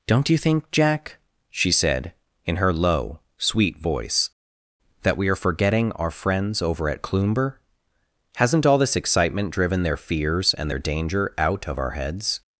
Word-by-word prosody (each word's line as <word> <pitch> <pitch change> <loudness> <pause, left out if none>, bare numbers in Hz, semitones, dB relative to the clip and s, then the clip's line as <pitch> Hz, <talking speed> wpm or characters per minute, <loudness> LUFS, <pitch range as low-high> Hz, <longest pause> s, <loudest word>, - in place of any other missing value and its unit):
"Don't 130 +7 +3
you 165 - +5
think, 155 -1 0
Jack," 155 -2 +1 0.3
she 90 - +1
said, 65 -6 +4 0.3
in 85 - -1
her 95 0 +2
low, 85 -3 -1 0.2
sweet 105 -7 +1
voice, - - 0 0.7
"that - - +1
we 95 +1 -1
are 95 - +2
forgetting 100 +5 +1
our 85 -2 -4
friends 95 +5 -2
over 80 -2 -2
at 75 - -5
Cloomber? 110 +8 -1 0.8
Hasn't 150 +5 +3
all 140 -1 +6
this 140 -1 +3
excitement 95 +3 +1
driven 90 0 -1
their 80 -4 -1
fears 85 +3 +1
and 75 -1 -6
their 70 -2 -3
danger 80 +7 -3
out - - -1
of - - -6
our 65 -1 -3
heads?" 100 +8 -3
95 Hz, 160 wpm, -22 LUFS, 85-115 Hz, 0.8 s, all